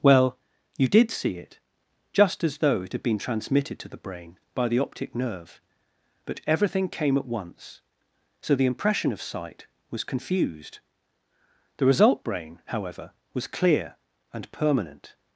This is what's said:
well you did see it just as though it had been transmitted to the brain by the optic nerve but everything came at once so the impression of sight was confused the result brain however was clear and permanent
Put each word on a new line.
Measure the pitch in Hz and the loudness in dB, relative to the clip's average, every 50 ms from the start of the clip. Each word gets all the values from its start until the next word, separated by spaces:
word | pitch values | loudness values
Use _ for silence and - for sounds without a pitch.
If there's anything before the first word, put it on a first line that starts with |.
| - | 8
well | 139 139 131 131 127 - _ _ _ _ _ _ _ _ | 8 6 6 4 2 -2 _ _ _ _ _ _ _ _
you | - 135 | 0 0
did | 127 - 214 240 226 | 6 6 6 6 4
see | - - - 117 92 | -2 -4 -4 -4 -4
it | 87 85 _ - _ _ _ _ _ _ _ _ _ _ _ | -4 -10 _ -20 _ _ _ _ _ _ _ _ _ _ _
just | - - 202 175 - _ - | 4 4 4 4 4 _ -2
as | 156 139 | -4 -2
though | - - 143 123 98 | 0 2 2 2 0
it | 92 92 | -2 -4
had | - 117 - | -6 -4 -2
been | 123 110 101 | -2 -2 -2
transmitted | - - 117 110 104 - 131 143 139 - 101 - | -2 -4 -4 -4 -2 0 0 0 0 0 -10 -12
to | - - | -10 -14
the | - 123 | -14 -12
brain | - 98 92 87 85 82 87 _ _ _ _ | -10 -10 -10 -10 -12 -16 -20 _ _ _ _
by | 131 123 117 | -4 -2 0
the | 117 123 | 0 0
optic | 139 - - - 139 - - | 0 -2 -4 -10 -10 -6 -4
nerve | 120 131 120 101 90 82 - - _ _ _ _ _ _ _ _ _ _ _ _ _ _ | -4 -4 -4 -6 -8 -10 -16 -20 _ _ _ _ _ _ _ _ _ _ _ _ _ _
but | - 139 - _ | -10 -10 -6 _
everything | - 156 151 202 185 - 190 190 180 | -2 2 2 2 0 0 -2 -2 -2
came | - - 156 143 135 | -4 -2 0 0 0
at | 139 131 | 0 -2
once | 135 117 107 90 87 - _ - - - - _ _ _ _ _ _ _ _ _ _ _ _ | -2 -6 -6 -6 -10 -16 _ -20 -20 -20 -20 _ _ _ _ _ _ _ _ _ _ _ _
so | - - 147 | 0 0 2
the | 120 131 | 2 2
impression | 127 123 - - 208 208 - - 143 | 0 0 0 -2 -2 -2 0 -2 -2
of | 107 - | -4 -4
sight | - - - 92 85 85 85 - - _ _ _ _ _ | -8 -10 -8 -8 -8 -10 -12 -16 -20 _ _ _ _ _
was | 123 110 - | -8 -8 -6
confused | - 135 120 - - 180 190 156 95 80 76 76 - - - _ _ _ _ _ _ _ _ _ _ _ _ _ _ _ _ _ _ _ - | -6 -6 -6 -4 -2 0 0 0 -2 -4 -10 -16 -18 -20 -20 _ _ _ _ _ _ _ _ _ _ _ _ _ _ _ _ _ _ _ 0
the | 135 | 2
result | 131 135 123 202 247 277 - | 2 6 6 6 4 4 2
brain | _ 123 101 90 80 78 82 - _ | _ -6 -6 -4 -6 -10 -16 -18 _
however | - - 110 98 90 87 - 80 87 _ _ _ _ | -6 -6 -4 -4 -6 -8 -10 -14 -14 _ _ _ _
was | _ 127 - | _ -6 -6
clear | - - - 180 180 156 107 82 78 - _ _ _ _ _ _ _ | -6 -4 0 2 4 4 2 0 -6 -12 _ _ _ _ _ _ _
and | - 113 101 _ | -12 -12 -12 _
permanent | - - 151 151 143 120 90 76 71 73 - - - _ _ _ _ | -6 -2 0 2 2 2 0 -2 -10 -16 -20 -20 -20 _ _ _ _